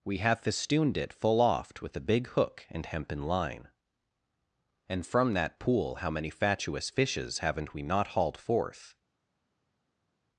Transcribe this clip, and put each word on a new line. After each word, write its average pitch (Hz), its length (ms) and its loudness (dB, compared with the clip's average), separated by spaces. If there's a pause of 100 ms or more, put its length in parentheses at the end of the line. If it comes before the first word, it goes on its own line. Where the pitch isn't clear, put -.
We 101 140 -2
have 113 220 2
festooned 147 580 2
it 71 160 -4
full 113 260 2
oft 107 420 2
with - 140 -10
a 76 60 -4
big 113 260 2
hook - 420 0
and 80 160 -6
hempen 73 380 -6
line. 73 440 -2 (1200)
And 92 160 -2
from 123 280 2
that 85 260 0
pool 123 360 0
how 87 140 -4
many 78 200 -4
fatuous 92 600 -2
fishes 76 500 -2
haven't 78 340 -2
we 76 80 -8
not 92 260 0
hauled 80 300 -2
forth. - 580 -4 (1400)